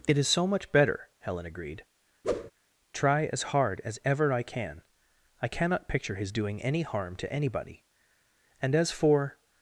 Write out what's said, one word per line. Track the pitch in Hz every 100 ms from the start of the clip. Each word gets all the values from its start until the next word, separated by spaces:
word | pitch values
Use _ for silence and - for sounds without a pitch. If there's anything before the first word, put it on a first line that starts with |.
| -
"It | 143
is | 139
so | - 185
much | 202 -
better," | 143 135 - - _
Helen | - 90
agreed. | 85 85 78 76 - _ _ _ - - - _ _ _ _
"Try | - 143 147 156
as | - -
hard | 143 123 92
as | 110 107
ever | 135 139 151
I | 123
can, | 120 127 92 80 _ _ _ _ _ _
I |
cannot | 120 - 170 185 -
picture | 131 -
his | 98 98
doing | 110 104 107
any | 127 160
harm | 160 107 90 90
to | -
anybody. | 143 143 95 - - _ _ _ _ _ _ _ _
And | 131
as | 151 165
for | - 156 143 139 - _ _